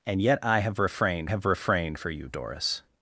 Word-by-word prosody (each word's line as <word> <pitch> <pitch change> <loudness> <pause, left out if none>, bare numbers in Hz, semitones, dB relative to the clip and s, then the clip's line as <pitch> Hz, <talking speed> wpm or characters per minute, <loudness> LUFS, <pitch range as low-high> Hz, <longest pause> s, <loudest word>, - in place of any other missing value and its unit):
And 95 -1 -1
yet 135 +6 +5
I 110 -1 +4
have 105 -1 -2
refrained 90 -3 0
have 100 +2 -3
refrained 85 -5 +1
for 85 - -5
you, 75 -4 -9
Doris. - - -3
95 Hz, 200 wpm, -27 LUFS, 85-110 Hz, -, yet